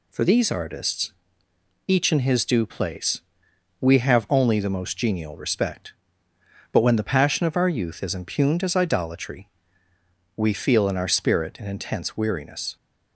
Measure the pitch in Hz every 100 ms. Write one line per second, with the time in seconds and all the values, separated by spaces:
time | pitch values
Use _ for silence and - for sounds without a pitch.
0 | _ - 120 240 226 95 80 73 - -
1 | - _ _ _ _ _ _ _ - 185
2 | - 156 127 123 - 120 110 - 90 80
3 | - - _ _ _ _ _ _ 131 135
4 | 131 123 - 139 123 107 98 95 92 -
5 | 117 92 78 78 76 - 92 80 - _
6 | _ _ _ _ _ - _ 117 120 113
7 | 104 135 143 - 170 175 180 147 85 -
8 | 90 92 90 - 139 170 185 185 180 95
9 | 82 85 - 71 - _ _ _ _ _
10 | _ _ _ - 110 104 - 117 98 95
11 | 92 - - 92 80 - 104 98 - 101
12 | - - 110 85 71 - - - _ _
13 | _